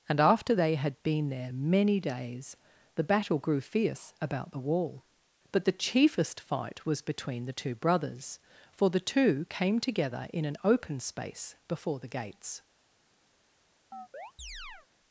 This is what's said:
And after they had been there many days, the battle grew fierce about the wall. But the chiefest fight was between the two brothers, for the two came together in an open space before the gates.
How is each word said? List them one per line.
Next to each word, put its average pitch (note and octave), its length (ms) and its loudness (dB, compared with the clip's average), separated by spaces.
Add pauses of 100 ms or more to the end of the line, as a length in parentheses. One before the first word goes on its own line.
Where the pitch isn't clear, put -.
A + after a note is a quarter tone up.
And D3+ 120 2
after G#3 360 6
they D#3+ 200 4
had C#3 280 -2
been D3+ 260 2
there B2+ 220 -6
many F#3 500 4
days, B2+ 560 -6 (380)
the D#3+ 80 0
battle G3 360 2
grew C#3+ 220 0
fierce E3 600 -2
about C#3 300 -4
the C#3+ 80 -8
wall. C#3+ 460 -2 (460)
But F#3+ 140 0
the F#3 80 4
chiefest - 680 2
fight - 440 -6
was D#3 160 0
between B2 440 -6
the C3 80 -6
two B2+ 220 -6
brothers, C#3 640 -2 (320)
for F#3+ 200 2
the F3+ 100 0
two F3+ 480 2
came G3+ 300 0
together C3+ 540 -2
in D#3 120 -2
an D3 180 -4
open F#3+ 360 2
space - 560 -10 (120)
before D3+ 320 -4
the A#2+ 100 -12
gates. - 520 -10 (2500)